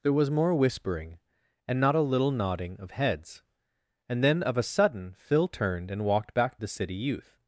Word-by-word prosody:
There 145 -1 +3
was 145 -1 +3
more 160 +4 +3
whispering 90 - -1 0.5
and 125 +1 -1
not 135 +2 +4
a 160 - +5
little 135 -1 +2
nodding 95 -5 -3
of 95 -2 -14
heads, 115 - -3 0.7
and 120 +1 -2
then 150 +5 +5
of 130 -1 -1
a 120 - +3
sudden 100 - +1
Phil 150 - +1
turned 95 - -4
and 100 +2 -4
walked 105 +1 0
back 120 -1 +1
the 105 - -6
city 95 -2 -5
youth. 125 +6 -5
120 Hz, 195 wpm, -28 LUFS, 95-140 Hz, 0.7 s, a